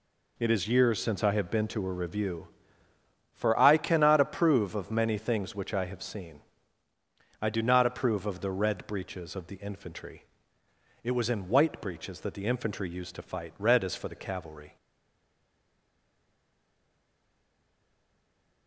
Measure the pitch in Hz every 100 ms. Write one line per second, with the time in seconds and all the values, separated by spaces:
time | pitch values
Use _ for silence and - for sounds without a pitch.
0 | _ _ _ _ 117 110 95 123 123 110
1 | - 98 107 104 90 110 107 110 92 90
2 | 87 98 101 85 - _ _ _ _ _
3 | _ _ _ _ 117 113 135 156 - 160
4 | 151 151 139 - 165 135 98 104 90 110
5 | 113 107 - 113 92 101 95 101 90 92
6 | - 104 87 73 _ _ _ _ _ _
7 | _ _ _ _ 110 110 113 127 123 -
8 | 127 104 101 90 98 95 107 98 - 101
9 | 92 95 85 98 85 95 101 98 90 82
10 | 76 80 _ _ _ _ _ _ _ _
11 | 120 123 117 110 90 123 160 - 98 82
12 | - 90 101 95 101 123 110 - 92 90
13 | 90 - - 90 85 - 107 123 95 -
14 | 98 - - 92 78 76 76 _ _ _
15 | _ _ _ _ _ _ _ _ _ _
16 | _ _ _ _ _ _ _ _ _ _
17 | _ _ _ _ _ _ _ _ _ _
18 | _ _ _ _ _ _